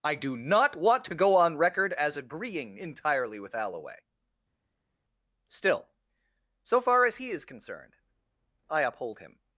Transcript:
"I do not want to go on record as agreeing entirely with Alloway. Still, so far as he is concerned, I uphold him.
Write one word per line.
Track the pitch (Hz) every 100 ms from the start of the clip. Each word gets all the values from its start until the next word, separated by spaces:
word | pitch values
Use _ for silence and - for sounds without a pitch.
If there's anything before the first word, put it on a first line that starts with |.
"I | 151
do | 143 135
not | 123 131 202 285
want | 165 196 247
to | -
go | 165 196 190
on | 170 151
record | 175 190 196
as | 156 147 143
agreeing | 127 156 240 175 117 98
entirely | 175 147 151 139 117 107
with | 101
Alloway. | 113 107 85 69 - _ _ _ _ _ _ _ _ _ _ _ _ _ _ _
Still, | - 98 - - _ _ _ _ _ _ _
so | - 240
far | 247 247
as | 240
he | 220 254
is | 170
concerned, | - 117 - 82 60 _ _ _ _ _ _ _ _
I | 156
uphold | 127 - 120 107
him. | 78 _ _